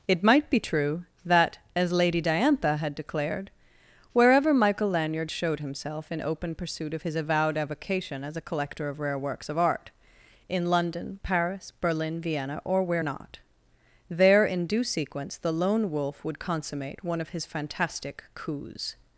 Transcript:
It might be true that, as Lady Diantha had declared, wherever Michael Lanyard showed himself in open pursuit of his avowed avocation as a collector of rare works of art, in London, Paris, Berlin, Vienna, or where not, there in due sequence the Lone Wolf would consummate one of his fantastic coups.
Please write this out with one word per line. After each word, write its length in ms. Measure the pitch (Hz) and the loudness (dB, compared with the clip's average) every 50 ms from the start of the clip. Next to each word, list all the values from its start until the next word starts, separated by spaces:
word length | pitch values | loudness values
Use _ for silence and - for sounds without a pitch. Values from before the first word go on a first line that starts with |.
| _ | _
It 160 | - 185 170 185 | 0 0 4 6
might 260 | 214 247 302 294 - | 6 6 6 6 4
be 100 | - - | 0 0
true 440 | - - - 151 143 147 151 175 175 _ _ _ _ | 2 2 0 2 2 2 0 -4 -8 _ _ _ _
that, 360 | 170 175 170 165 - - - _ _ _ | 4 4 4 4 4 0 -12 _ _ _
as 160 | 175 180 170 | 0 0 2
Lady 300 | 180 175 175 175 165 170 | 2 2 2 4 2 0
Diantha 580 | 160 170 160 170 226 302 294 - - 151 151 151 | 0 0 0 2 4 2 2 2 2 0 0 0
had 160 | 160 151 143 | -2 -4 -6
declared, 560 | - 151 - - 156 143 160 185 185 196 - _ _ _ _ _ _ _ _ _ _ _ _ _ | -6 -10 -4 -4 -2 -2 -2 -4 -6 -8 -12 _ _ _ _ _ _ _ _ _ _ _ _ _
wherever 400 | 240 240 247 262 277 277 311 294 | 6 8 8 8 6 6 4 4
Michael 360 | 254 214 208 202 - 214 202 | 6 4 4 2 2 0 0
Lanyard 400 | 180 165 160 156 156 160 160 156 | 2 0 0 0 -2 -2 -4 -4
showed 300 | - - 180 165 151 143 | -4 -2 -2 -2 -2 -2
himself 520 | 147 139 143 - - 143 156 156 151 - | -4 -8 -8 -8 -8 -8 -8 -8 -8 -6
in 100 | 170 160 | -6 -4
open 340 | - 147 160 - - 170 160 | -2 -4 -4 -2 -4 -6 -6
pursuit 380 | - 180 160 - - 160 151 160 | -6 -8 -8 -6 -6 -6 -6 -6
of 100 | 156 - | -4 -4
his 120 | 175 151 | -2 -2
avowed 420 | 160 151 151 160 151 156 156 151 | -2 -2 0 2 2 2 2 0
avocation 680 | 156 151 143 151 - - - 196 185 175 - 147 135 135 | -2 -4 -4 -6 -10 -4 -4 -4 -4 -4 -6 -8 -8 -8
as 120 | 147 156 | -8 -8
a 60 | 165 | -10
collector 480 | - - 170 151 143 139 - - 151 147 | -8 -4 -4 -4 -4 -6 -6 -6 -6 -6
of 100 | 143 151 | -4 -4
rare 200 | 147 143 143 135 | -4 -4 -4 -2
works 300 | 135 139 123 - - - | -4 -4 -6 -6 -8 -6
of 80 | 151 | 0
art, 340 | 160 175 165 131 - _ - _ _ _ _ _ _ - _ _ _ _ - | 2 2 2 2 -2 _ -16 _ _ _ _ _ _ -20 _ _ _ _ -4
in 200 | - 180 175 175 | -2 -2 0 2
London, 500 | 175 175 175 170 165 170 185 196 190 196 - | 2 2 2 0 -4 -6 -8 -10 -12 -10 -6
Paris, 480 | - 190 175 170 175 190 190 - - _ _ | -2 0 0 0 -2 -4 -8 -12 -18 _ _
Berlin, 400 | - 170 160 156 160 156 160 170 | -2 0 0 0 -2 -4 -4 -4
Vienna, 420 | 160 165 156 143 135 135 147 - _ | -4 -2 -2 -2 -4 -4 -6 -6 _
or 180 | - 190 190 190 | 0 0 0 2
where 200 | 175 170 170 | 2 0 0
not, 380 | 160 147 139 - - - - - _ _ _ _ _ _ _ _ _ _ _ _ _ _ | 0 -2 -4 -6 -12 -18 -20 -20 _ _ _ _ _ _ _ _ _ _ _ _ _ _
there 360 | 170 165 185 190 196 208 214 | 2 6 8 8 8 8 6
in 220 | - 185 180 175 | 4 2 -2 -2
due 180 | 165 208 226 247 | 0 0 -2 0
sequence 520 | - - 170 147 - - 143 139 - - | -2 -2 -4 -4 -4 -6 -8 -8 -8 -10
the 160 | - - 170 | -4 -4 -2
Lone 380 | 160 165 180 190 214 226 220 185 | 0 0 0 2 2 2 0 0
Wolf 340 | 151 147 143 139 143 - - | -2 -2 -2 -4 -6 -6 -6
would 140 | 160 151 - | -8 -6 -6
consummate 680 | - - 170 156 - - - 143 139 139 - - - | -4 -4 -4 -4 -4 -6 -8 -8 -8 -8 -10 -8 -6
one 160 | 170 170 165 | -4 -4 -4
of 100 | 160 - | -4 -6
his 140 | - 165 - | -6 -8 -8
fantastic 760 | - - 156 147 151 - - 180 160 - - - 143 - - - - _ | -6 -8 -8 -8 -6 -2 -2 -2 -2 -2 -10 -10 -10 -12 -12 -20 -18 _
coups. 600 | - - - 151 143 - - - - - - - _ _ _ _ | -10 -8 -6 -6 -6 -8 -12 -12 -10 -12 -12 -12 _ _ _ _